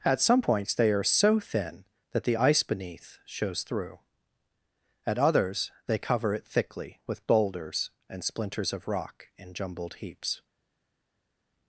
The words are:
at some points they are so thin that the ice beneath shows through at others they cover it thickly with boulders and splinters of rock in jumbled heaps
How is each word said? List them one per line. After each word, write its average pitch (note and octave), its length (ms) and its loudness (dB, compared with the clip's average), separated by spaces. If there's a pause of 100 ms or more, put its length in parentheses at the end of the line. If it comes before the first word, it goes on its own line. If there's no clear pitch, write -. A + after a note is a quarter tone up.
at C3+ 180 2
some B3+ 200 4
points G#2 340 0
they A2+ 180 4
are G2+ 120 2
so G#3+ 360 4
thin F2+ 440 -4 (280)
that A2+ 120 0
the A2+ 140 0
ice C#3 260 4
beneath F#2 640 -8
shows - 380 -4
through F#2 360 -6 (1040)
at G#2+ 120 0
others B2 540 2 (160)
they A2 100 2
cover A2+ 360 0
it - 140 -8
thickly - 580 -4
with - 200 -8
boulders F#2+ 640 0 (180)
and F#2 160 -10
splinters G#2 480 -4
of F#2+ 160 -8
rock F#2+ 480 -6
in F#2+ 160 -16
jumbled F2+ 440 -8
heaps - 440 -8 (1300)